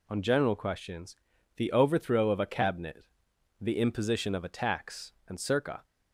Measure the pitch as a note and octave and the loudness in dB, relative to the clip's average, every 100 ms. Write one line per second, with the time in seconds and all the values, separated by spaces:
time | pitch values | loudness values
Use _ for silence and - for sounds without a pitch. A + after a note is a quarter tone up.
0 | _ G#2 G#2 C3 C3 G#2 G2+ F2+ - F2 | _ -4 2 4 4 2 -2 -6 -8 -12
1 | F#2 - _ _ _ - A2 A2+ C#3 E3 | -12 -20 _ _ _ -4 2 4 4 4
2 | - A#2 G#2+ G2 G2 - G#2 F2+ E2 - | 2 2 4 2 0 0 0 0 -8 -10
3 | _ _ _ _ _ _ G#2 G#2+ A#2 A2+ | _ _ _ _ _ _ -4 0 0 0
4 | G#2+ A2+ G#2 F#2+ E2+ - A#2+ F#2+ - - | -2 0 0 -4 -6 -4 -2 -2 -6 -14
5 | - _ - F#2 - C#3+ - - _ _ | -16 _ -14 -10 -2 -2 -2 -12 _ _
6 | _ | _